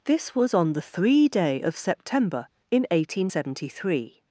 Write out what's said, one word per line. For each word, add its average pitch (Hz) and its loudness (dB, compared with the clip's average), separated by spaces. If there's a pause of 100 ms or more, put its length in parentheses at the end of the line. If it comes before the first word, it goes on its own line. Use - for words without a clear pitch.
This - 0
was 247 0
on 165 2
the 151 -2
three 269 2
day 156 0
of - -2
September 185 -4 (240)
in 247 2
eighteen 175 0
seventy 143 -6
three. 143 -4 (100)